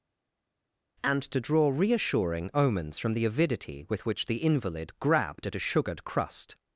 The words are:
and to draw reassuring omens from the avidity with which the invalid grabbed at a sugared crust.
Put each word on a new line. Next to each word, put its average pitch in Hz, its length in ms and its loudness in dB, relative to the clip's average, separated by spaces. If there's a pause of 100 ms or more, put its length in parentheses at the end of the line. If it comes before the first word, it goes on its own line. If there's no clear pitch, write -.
(1040)
and 139 200 2
to - 180 -2
draw 151 300 4
reassuring 120 840 0
omens 101 440 2
from 110 140 0
the 113 120 0
avidity 110 640 -2
with - 180 -2
which 107 200 -2
the 117 100 0
invalid 101 640 0
grabbed 127 460 0
at 95 80 -4
a 95 100 -4
sugared 98 420 -2
crust. - 520 -6 (200)